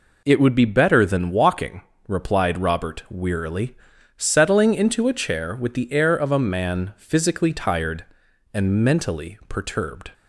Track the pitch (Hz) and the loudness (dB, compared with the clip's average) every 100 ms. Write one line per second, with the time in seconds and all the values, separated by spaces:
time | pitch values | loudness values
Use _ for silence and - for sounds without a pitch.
0 | _ _ 139 135 135 123 117 101 170 143 | _ _ 2 4 6 4 2 4 4 4
1 | 98 95 87 95 165 180 65 92 _ _ | 4 0 0 2 2 0 -10 -10 _ _
2 | - 92 - 98 90 87 90 85 82 - | -6 -6 0 0 0 0 0 -2 -4 -12
3 | - 90 90 87 80 87 131 - _ _ | -14 -6 -4 -4 -4 -6 -8 -10 _ _
4 | _ _ - - 160 202 214 180 214 226 | _ _ -2 2 4 4 4 2 0 0
5 | 240 247 - 80 82 117 120 127 123 143 | -2 -2 -4 -4 -6 -6 -4 -4 -4 0
6 | 160 165 143 139 117 92 90 90 92 - | 0 0 0 0 0 -2 -2 -2 -6 -10
7 | - 160 165 - 165 160 - 85 80 82 | -2 0 0 -2 -2 -2 -2 -2 -2 -6
8 | - _ _ _ _ 104 95 101 120 165 | -12 _ _ _ _ -2 0 2 2 0
9 | - 80 82 104 - - - - 80 - | -2 -6 -10 -16 -10 -10 -6 -6 -8 -10
10 | - _ | -20 _